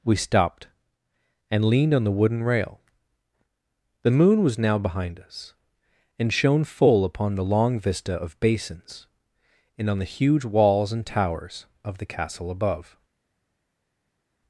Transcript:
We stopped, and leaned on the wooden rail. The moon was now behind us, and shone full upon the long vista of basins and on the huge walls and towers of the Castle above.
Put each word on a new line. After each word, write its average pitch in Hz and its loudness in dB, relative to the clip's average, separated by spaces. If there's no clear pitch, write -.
We 110 2
stopped, - 0
and 107 0
leaned 135 2
on 123 0
the 101 0
wooden 113 0
rail. 117 -4
The - 2
moon 180 4
was 127 0
now 107 0
behind 90 -4
us, - -20
and 113 -2
shone 147 2
full 117 4
upon 101 -4
the 95 -2
long 110 2
vista 95 -4
of 85 -8
basins - -4
and 107 -2
on 101 -2
the 95 -2
huge 139 0
walls 104 4
and 113 -6
towers 90 -4
of 98 -8
the 104 -10
Castle 87 -10
above. 90 -6